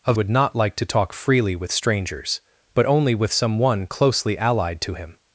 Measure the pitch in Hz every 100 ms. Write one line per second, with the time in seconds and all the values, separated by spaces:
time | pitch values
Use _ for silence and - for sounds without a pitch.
0 | - 110 101 123 139 113 107 - 113 113
1 | 95 - - 131 104 87 90 - 120 101
2 | 92 71 - - _ _ _ - 117 147
3 | 143 110 107 - 117 110 127 104 92 -
4 | 139 - 110 95 113 117 85 85 - 82
5 | 82 - _